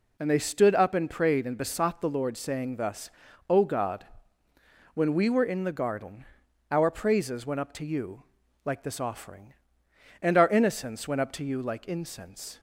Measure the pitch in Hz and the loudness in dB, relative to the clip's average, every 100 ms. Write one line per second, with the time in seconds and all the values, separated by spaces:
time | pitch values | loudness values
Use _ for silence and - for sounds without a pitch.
0 | _ _ 151 147 - - 202 190 185 185 | _ _ 0 2 0 6 6 8 4 2
1 | 160 - 165 143 123 123 131 - 170 - | -2 0 2 2 0 -6 -6 -2 -2 0
2 | 165 143 127 117 - 135 127 120 110 104 | -4 -2 -2 -4 -4 -4 -4 -4 -6 -6
3 | - _ - - - 185 185 131 98 92 | -16 _ -20 -20 2 2 4 0 -2 -4
4 | - - _ _ _ _ _ _ _ - | -12 -20 _ _ _ _ _ _ _ -2
5 | 156 151 214 254 254 185 185 151 123 107 | 0 2 2 2 0 -2 -4 -2 -4 -4
6 | 98 107 - _ _ _ _ 147 160 - | -10 -16 -20 _ _ _ _ 2 2 2
7 | 214 214 131 120 127 143 143 - 151 151 | 2 2 0 -6 -4 -6 -6 -10 -4 -4
8 | 98 107 _ _ _ _ - 135 143 - | -4 -10 _ _ _ _ -6 -4 -6 -4
9 | 120 110 - 95 104 _ _ _ _ _ | -6 -6 -14 -18 -20 _ _ _ _ _
10 | - - 175 175 170 214 226 - 127 110 | -20 -4 2 6 6 6 4 0 -10 -10
11 | - 139 135 - 139 131 123 113 - 170 | -4 -2 -2 -4 -6 -4 -4 -6 -6 -8
12 | 165 - 90 95 - - | -8 -12 -16 -14 -16 -14